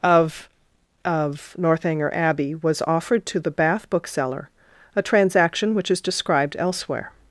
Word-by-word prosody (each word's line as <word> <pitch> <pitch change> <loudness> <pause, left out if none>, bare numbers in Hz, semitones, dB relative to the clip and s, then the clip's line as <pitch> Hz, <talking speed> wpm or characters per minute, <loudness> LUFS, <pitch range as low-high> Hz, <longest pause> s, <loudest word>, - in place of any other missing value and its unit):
of 165 -3 +4 0.6
of 150 -4 -3
Northanger 160 -3 +1
Abbey 155 -3 0
was 160 -1 -1
offered 175 +7 +1
to 185 - -2
the 165 - -3
Bath 165 +7 +1
bookseller, 140 -6 -3 0.4
a 200 - +3
transaction 195 0 +3
which 195 -3 -1
is 185 -1 +2
described 145 -6 0
elsewhere. 180 -1 -3
165 Hz, 130 wpm, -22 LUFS, 155-185 Hz, 0.6 s, of